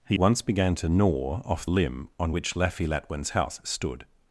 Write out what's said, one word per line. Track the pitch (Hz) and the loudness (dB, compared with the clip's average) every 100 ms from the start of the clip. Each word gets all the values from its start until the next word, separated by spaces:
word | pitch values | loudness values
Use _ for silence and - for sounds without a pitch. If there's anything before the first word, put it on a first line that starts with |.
| - | 0
He | 98 | 4
once | 95 117 | 4 4
began | - 101 92 87 | 0 2 2 2
to | 82 | 2
gnaw | 87 101 69 65 - | 4 4 2 -2 -6
off | - 85 - | -4 -4 0
limb | 92 76 64 - - | 0 0 -4 -12 -4
on | 85 | -2
which | 82 - | -2 -4
Laffy | 87 87 - 82 | -2 -2 0 -4
Latwin's | 76 - 76 71 | -4 -6 -8 -2
house | - 69 - | -2 -2 -6
stood. | - - 73 62 - _ _ | -10 -6 -6 -8 -16 _ _